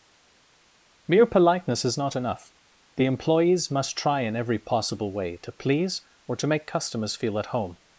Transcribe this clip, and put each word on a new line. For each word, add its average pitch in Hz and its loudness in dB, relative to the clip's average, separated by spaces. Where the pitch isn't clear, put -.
Mere 214 6
politeness 175 2
is 120 0
not 139 -4
enough; 123 -4
the 131 4
employees 160 2
must 139 -2
try 143 0
in 110 -2
every 117 0
possible 107 -2
way 90 -4
to - -12
please 160 -2
or 127 -4
to 143 -4
make 151 -2
customers 113 -4
feel 107 -2
at 101 -4
home. 95 -6